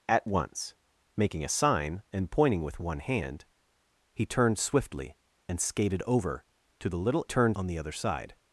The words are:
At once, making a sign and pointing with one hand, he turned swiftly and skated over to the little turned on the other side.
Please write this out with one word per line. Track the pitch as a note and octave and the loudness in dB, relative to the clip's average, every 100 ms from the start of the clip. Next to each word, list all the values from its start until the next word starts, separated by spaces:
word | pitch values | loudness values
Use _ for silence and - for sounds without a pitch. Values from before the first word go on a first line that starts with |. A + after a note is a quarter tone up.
| - | 4
At | A2+ - | 2 4
once, | F#2+ C2+ - - _ _ _ _ | 0 0 -6 -12 _ _ _ _
making | - G#2 E2 | 0 0 0
a | C#2 | -2
sign | - D3 G2+ D2 F2+ - | 2 2 2 0 -6 -6
and | G2 F#2 | -4 -2
pointing | - D3+ F#2 | 2 4 2
with | D2+ - | -2 -6
one | F2 D2+ | -6 -6
hand, | - B2+ C#2 C#2 - _ _ _ _ _ _ | -4 -4 -4 -10 -16 _ _ _ _ _ _
he | - | -6
turned | A2 - A#2 G#2+ | -2 2 2 2
swiftly | - C#3 - D2 C2 - _ _ - | 2 0 0 -8 -10 -14 _ _ -6
and | F2+ | -2
skated | - - G#2 F#2 A2+ | -2 0 0 0 2
over | B2 F2 C2 _ _ _ _ | 0 0 -6 _ _ _ _
to | G2+ | -4
the | F2 | 0
little | G2 D#3 | 0 0
turned | - - A#2 G2+ | 0 2 4 2
on | F#2 | -2
the | E2 | -4
other | D#2 | -6
side. | - - C#2+ - - _ | -4 -4 -4 -8 -18 _